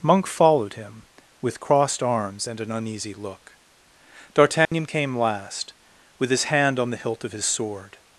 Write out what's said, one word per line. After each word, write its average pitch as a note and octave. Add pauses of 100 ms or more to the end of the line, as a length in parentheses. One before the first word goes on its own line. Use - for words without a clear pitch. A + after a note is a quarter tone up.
Monk F3+
followed D3+
him, A2 (400)
with A#2+
crossed C#3+
arms G#2+
and A#2
an A2
uneasy A2
look. G2 (720)
D'Artagnan D#3+
came C#3
last, G#2 (440)
with B2+
his B2+
hand C#3
on A#2+
the A#2
hilt A2+
of A2
his G#2
sword. G2+ (200)